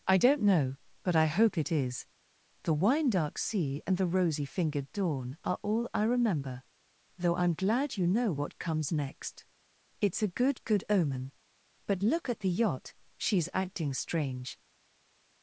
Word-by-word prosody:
"I 190 - +6
don't 255 +6 +5
know, 165 -11 +3 0.3
but 180 -2 +1
I 160 0 +6
hope 195 +4 +3
it 155 - -2
is. 130 -6 -1 0.6
'The 160 - +2
wine 255 - +3
dark 175 -9 0
sea' 150 -9 -1
and 185 +1 +1
the 190 -1 +1
'rosy 170 -5 +1
fingered 145 -3 -2
dawn' 145 -9 -2
are 180 - -1
all 225 +3 0
I - - +1
remember; 180 - 0 0.5
though 175 -1 +1
I'm 175 -1 +2
glad 225 - 0
you 180 -2 +1
know 215 +2 +2
what 145 0 -5
comes 155 -3 -2
next. 145 -3 -4 0.6
It's 205 +1 +1
a 200 -4 +1
good 255 +4 +1
good 210 -4 +1
omen. 140 -9 +1 0.5
But 200 -1 0
look 275 +7 +1
at 235 - -2
the 190 - +1
yacht; 180 - -1 0.2
she's 180 -5 +1
acting 180 -6 -2
strange!" 130 -3 -3
180 Hz, 165 wpm, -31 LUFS, 150-210 Hz, 0.6 s, I